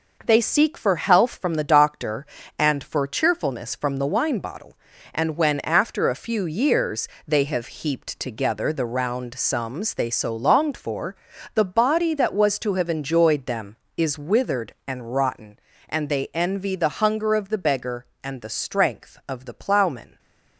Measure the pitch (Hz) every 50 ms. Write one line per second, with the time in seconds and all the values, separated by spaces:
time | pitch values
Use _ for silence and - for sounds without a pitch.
0 | _ _ _ _ - - 220 240 226 - - 294 302 302 311 - - 214 175 160
1 | - 202 185 180 226 247 - - - 175 165 156 151 143 156 147 147 151 - _
2 | 131 110 107 123 143 - - - - - _ - 147 151 147 143 139 _ - 147
3 | 139 139 - - 311 339 359 - - 139 127 104 104 - - _ - 143 139 135
4 | 139 143 175 226 302 320 277 190 127 87 - - - - - _ _ _ - -
5 | - - - - 160 160 151 160 165 151 147 147 - - 165 180 226 - - 214
6 | 170 139 127 - - - 233 214 190 160 156 185 262 302 226 139 110 90 104 -
7 | - - - - - - 151 147 135 139 151 123 117 - - - - 151 135 120
8 | _ - - _ - 131 107 120 135 120 110 92 113 139 156 143 127 117 120 127
9 | 127 123 123 127 127 120 117 - - - 139 120 117 113 123 156 220 - - -
10 | - 120 - - - 120 113 113 120 143 196 277 311 311 - - - 117 107 98
11 | 110 180 196 _ _ _ - - - - _ 220 208 180 - 226 240 269 311 339
12 | 339 330 320 277 262 - - 202 208 208 208 - - 214 185 185 175 160 165 156
13 | 143 135 160 170 170 160 151 143 127 - 120 113 104 101 110 _ _ _ _ -
14 | 165 151 147 - 143 156 202 247 254 180 143 123 113 - _ _ _ - 131 127
15 | 120 117 123 135 135 131 - - 110 107 104 _ _ _ _ _ _ - - 156
16 | 151 143 147 139 139 - - 165 175 180 196 196 180 196 190 170 170 151 - -
17 | 214 214 214 220 214 214 214 214 196 190 214 196 - 156 139 127 - 127 120 120
18 | - _ _ _ - 135 135 123 - 110 - - - - - 202 185 139 113 -
19 | - - - - _ - 135 123 131 127 113 _ - - 202 208 196 175 135 113
20 | - - _ _ _ _ _ _ _ _ _